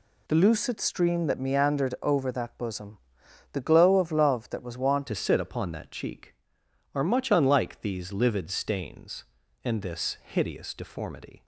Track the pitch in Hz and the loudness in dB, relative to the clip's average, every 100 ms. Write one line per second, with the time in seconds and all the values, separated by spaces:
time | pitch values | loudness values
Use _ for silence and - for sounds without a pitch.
0 | _ _ _ 156 202 226 - 233 - - | _ _ _ 4 6 4 -2 -4 -6 0
1 | 175 170 160 - 135 135 143 143 135 - | 0 2 0 -2 0 2 2 2 -2 -2
2 | 147 143 131 123 139 - 117 - 101 104 | 0 0 0 -4 -6 -6 -6 -6 -12 -16
3 | _ _ - - _ 139 127 160 180 196 | _ _ -20 -20 _ -6 4 6 8 6
4 | 170 156 151 123 - - 123 120 135 143 | 2 2 2 2 -4 -10 -8 -2 0 0
5 | 135 107 - 143 87 127 92 80 - - | -2 -6 0 0 0 -4 -4 -6 -10 -8
6 | 131 - - _ _ _ _ _ _ 139 | -8 -8 -18 _ _ _ _ _ _ -4
7 | 160 254 - 185 135 139 92 - 101 92 | 0 -2 2 4 6 4 2 -4 -4 -4
8 | 90 101 120 104 87 - - 98 78 - | -4 0 2 2 -4 -6 -2 -4 -4 -12
9 | 50 - _ _ _ _ 123 113 95 82 | -16 -16 _ _ _ _ -2 -2 -4 -6
10 | - - - 180 98 73 - - 92 - | -8 -8 -6 -2 -2 -6 -12 -12 -12 -8
11 | 98 69 - - | -8 -8 -14 -20